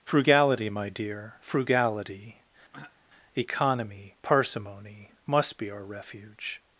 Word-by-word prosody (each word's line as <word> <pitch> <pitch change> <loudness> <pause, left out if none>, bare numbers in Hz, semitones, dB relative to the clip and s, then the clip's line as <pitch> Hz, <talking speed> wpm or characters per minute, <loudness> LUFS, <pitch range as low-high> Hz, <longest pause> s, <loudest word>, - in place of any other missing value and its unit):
Frugality, 140 -6 +5
my 100 0 -6
dear, 105 +1 -9
frugality, 110 -6 -1 0.9
economy, 105 -7 -2
parsimony, 105 -6 -1
must 145 0 +2
be 105 - -8
our 100 0 -12
refuge. 105 +1 -11
105 Hz, 90 wpm, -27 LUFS, 100-130 Hz, 0.9 s, Frugality